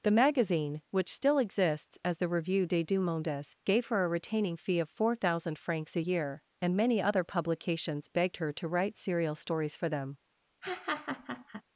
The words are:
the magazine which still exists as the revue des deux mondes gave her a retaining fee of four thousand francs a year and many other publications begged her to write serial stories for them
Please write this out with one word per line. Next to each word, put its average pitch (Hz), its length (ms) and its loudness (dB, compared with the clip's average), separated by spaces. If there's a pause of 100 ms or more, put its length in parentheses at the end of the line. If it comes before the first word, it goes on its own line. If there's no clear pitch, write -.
the 208 80 4
magazine 190 760 4
which 190 220 0
still 294 260 4
exists 190 640 0
as 175 140 -2
the 175 100 0
revue 175 380 0
des 170 180 2
deux 190 180 0
mondes 160 540 -2 (100)
gave 220 220 2
her 202 160 0
a 180 40 2
retaining 170 500 -2
fee 175 220 0
of 160 100 -2
four 226 260 0
thousand 170 440 -2
francs 160 360 -4
a 170 60 0
year 160 460 -2 (180)
and 180 140 2
many 220 260 2
other 208 220 2
publications 165 840 -2
begged 180 300 0
her 151 160 -2
to 165 160 -6
write 180 280 0
serial 170 380 0
stories 156 400 -2
for - 140 -4
them 139 300 -4 (1600)